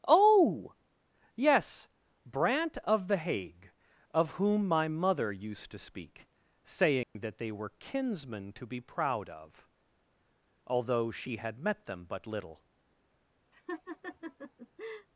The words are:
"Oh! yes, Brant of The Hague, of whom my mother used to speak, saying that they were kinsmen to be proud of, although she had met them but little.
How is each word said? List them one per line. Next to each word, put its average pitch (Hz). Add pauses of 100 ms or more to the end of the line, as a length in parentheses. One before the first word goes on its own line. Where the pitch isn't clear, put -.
"Oh! 359 (640)
yes, 269 (380)
Brant 220
of 196
The 196
Hague, 104 (400)
of 160
whom 208
my 160
mother 156
used 101
to 107
speak, - (360)
saying 135
that 107
they 113
were 104
kinsmen 139
to -
be 120
proud 120
of, 78 (1000)
although 120
she 120
had 110
met 196
them 90
but 95
little. 92 (2500)